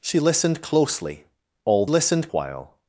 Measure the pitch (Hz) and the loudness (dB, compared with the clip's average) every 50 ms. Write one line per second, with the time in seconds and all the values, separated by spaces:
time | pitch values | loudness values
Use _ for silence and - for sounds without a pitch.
0 | - - - 165 147 165 160 - - 165 160 - - - - 156 151 - - - | -8 0 0 2 2 2 2 2 0 0 -2 -2 -4 0 2 2 2 2 -2 -6
1 | 85 76 76 76 - _ _ _ _ _ _ _ _ 110 104 101 101 95 156 165 | -8 -10 -10 -12 -18 _ _ _ _ _ _ _ _ 2 2 2 2 2 2 0
2 | - - 175 165 156 - - 80 71 69 69 65 65 - _ _ _ | 2 2 0 -2 -2 -2 -6 -6 -6 -6 -10 -14 -16 -18 _ _ _